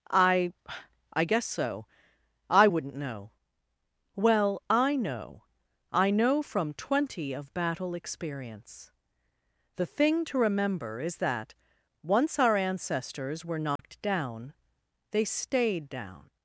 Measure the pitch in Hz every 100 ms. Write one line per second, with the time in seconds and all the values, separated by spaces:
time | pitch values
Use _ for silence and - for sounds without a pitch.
0 | - 190 185 185 180 - - - - _
1 | _ - 165 226 - - 127 104 110 _
2 | _ _ _ _ _ 190 208 170 135 131
3 | 143 110 101 _ _ _ _ _ _ _
4 | _ - 220 220 202 196 _ 226 269 285
5 | 185 120 73 - _ _ _ _ _ -
6 | 196 208 240 285 285 208 151 143 - 277
7 | 285 - 143 135 143 180 170 165 185 175
8 | - - 160 139 123 107 - - - _
9 | _ _ _ _ _ _ _ - 175 -
10 | 302 320 320 262 220 202 202 185 113 113
11 | 160 - 160 120 110 - _ _ _ _
12 | 156 208 302 - 247 208 185 185 - 139
13 | - - 135 160 170 160 156 143 - -
14 | 208 190 131 113 123 - _ _ _ _
15 | _ 214 214 - - 254 233 175 143 131
16 | 98 85 - _